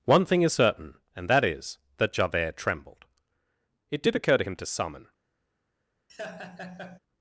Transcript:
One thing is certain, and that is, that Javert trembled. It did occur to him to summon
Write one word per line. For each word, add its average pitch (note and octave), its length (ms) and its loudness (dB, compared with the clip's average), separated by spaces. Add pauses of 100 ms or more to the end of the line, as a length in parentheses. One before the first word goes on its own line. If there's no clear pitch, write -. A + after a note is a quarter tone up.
One E3+ 200 6
thing F3+ 160 2
is E3 120 4
certain, D#2+ 440 0 (220)
and F2+ 120 -8
that C3 140 4
is, D2+ 360 -4 (180)
that A2 160 0
Javert E2+ 440 -2
trembled. C#2+ 500 -8 (840)
It D3 140 -6
did A3 120 2
occur D3+ 220 4
to G#2 80 0
him F#2 140 -4
to - 100 -12
summon D#2 420 -8 (2250)